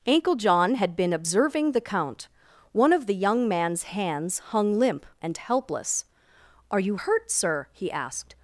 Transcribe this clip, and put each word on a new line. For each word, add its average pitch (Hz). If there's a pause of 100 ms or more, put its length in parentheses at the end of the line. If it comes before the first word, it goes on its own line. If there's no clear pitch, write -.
Ankle 320
John 202
had 190
been 175
observing 262
the 240
Count. 156 (420)
One 269
of 285
the 196
young 214
man's 170
hands 175 (120)
hung 208
limp 233 (160)
and 165
helpless. - (680)
"Are 208
you 196
hurt, 427
sir?" 156
he -
asked. - (100)